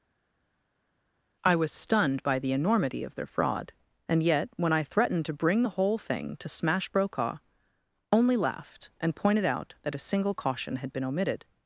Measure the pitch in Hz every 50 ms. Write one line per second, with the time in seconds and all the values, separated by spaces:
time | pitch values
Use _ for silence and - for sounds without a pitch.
0 | _ _ _ _ _ _ _ _ _ _ _ _ _ _ _ _ _ _ _ _
1 | _ _ _ _ _ _ _ _ - 185 175 165 160 151 - - - - - 214
2 | 185 139 135 135 _ 139 135 131 135 131 131 135 151 196 226 214 151 131 120 120
3 | 127 139 _ - 135 - - - 165 135 110 - - - _ _ _ _ _ _
4 | _ - 170 165 160 170 156 143 185 - - - 170 165 160 156 151 - - 202
5 | 247 - 175 170 151 - 151 - - 160 190 226 247 214 - - 190 196 220 220
6 | - - 120 82 73 - - - - 160 - - - 160 165 190 - - - 196
7 | 196 196 - - 117 120 - - _ _ _ _ _ _ _ _ _ _ _ _
8 | _ _ - 226 240 247 254 226 165 131 - - - - - - - - _ _
9 | - 165 156 - - 202 208 214 196 151 127 - - _ - _ - 151 143 139
10 | - - - 196 190 202 196 - - 135 131 - - - - 127 131 135 - 135
11 | 131 131 135 170 196 156 110 - - _ _ _ _